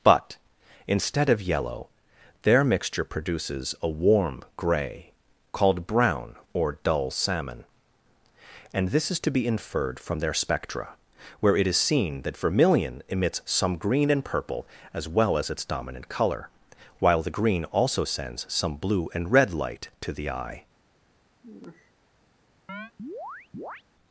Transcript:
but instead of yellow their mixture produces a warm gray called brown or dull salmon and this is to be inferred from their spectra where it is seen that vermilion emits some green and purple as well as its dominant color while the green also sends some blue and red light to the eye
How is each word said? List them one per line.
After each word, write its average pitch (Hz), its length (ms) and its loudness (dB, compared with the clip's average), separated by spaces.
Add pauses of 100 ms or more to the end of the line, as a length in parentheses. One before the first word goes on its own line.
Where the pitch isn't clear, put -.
but - 340 6 (500)
instead 135 420 0
of 110 120 4
yellow 67 480 -4 (540)
their 123 200 6
mixture 98 420 0
produces 78 800 -4
a 85 60 0
warm 85 540 2 (140)
gray 73 540 -2 (400)
called 92 340 2
brown 80 520 0 (160)
or 78 300 0
dull 71 280 2
salmon 71 540 -4 (1080)
and 95 160 0
this 143 220 0
is 170 80 -4
to - 120 0
be 131 140 0
inferred 73 540 -2
from - 180 -4
their 78 160 -2
spectra - 600 -4 (440)
where 101 180 6
it 95 100 4
is 90 100 2
seen 82 460 0
that - 140 -4
vermilion 95 720 2
emits 92 360 0
some 92 320 0
green 139 320 0
and 143 160 0
purple - 420 -4 (240)
as 80 160 -6
well 90 300 2
as 73 140 -2
its - 140 -6
dominant 64 440 -8
color 90 400 -2 (480)
while 87 240 4
the 82 80 -4
green 98 360 0
also 101 380 0
sends 62 480 -8
some 78 260 -2
blue 95 360 -2
and 87 180 -4
red 123 220 4
light 64 360 -6 (120)
to - 100 -6
the 73 200 -6
eye 62 320 -10 (3500)